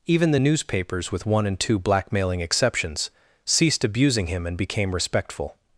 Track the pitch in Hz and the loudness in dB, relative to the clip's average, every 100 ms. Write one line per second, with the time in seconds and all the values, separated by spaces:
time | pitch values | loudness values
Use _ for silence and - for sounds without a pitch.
0 | - 170 170 143 139 156 - 98 87 92 | 2 2 4 4 4 2 0 -4 -2 -4
1 | - 92 107 107 104 95 - 107 92 98 | -4 -4 0 2 2 -2 0 0 2 2
2 | - 101 92 90 85 - 123 - 90 76 | 2 0 0 -2 -2 0 0 0 -6 -6
3 | - _ _ _ - - 165 - 113 107 | -8 _ _ _ -4 2 2 2 -2 2
4 | 143 113 82 90 85 87 95 - 98 90 | 2 2 -2 -4 -4 -4 -4 -2 -2 -2
5 | - 104 - - 73 _ _ | 0 -2 -4 -8 -10 _ _